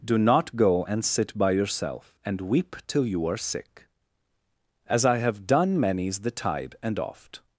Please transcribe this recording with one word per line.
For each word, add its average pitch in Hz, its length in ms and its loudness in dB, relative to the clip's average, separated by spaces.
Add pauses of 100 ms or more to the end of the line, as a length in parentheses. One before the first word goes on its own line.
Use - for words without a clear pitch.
Do 117 140 2
not 120 380 4
go 95 300 4
and 110 200 -2
sit - 340 -2
by 95 140 4
yourself 92 720 -2
and 98 160 -4
weep 113 380 -2 (100)
till 139 180 0
you 87 220 -2
are 90 80 -2
sick, - 520 -10 (1000)
as 117 160 2
I 123 140 4
have 107 280 -2
done 175 320 2
many's 95 420 -2
the 87 120 -6
tide 71 500 -6
and 110 160 -4
oft. - 440 -10 (160)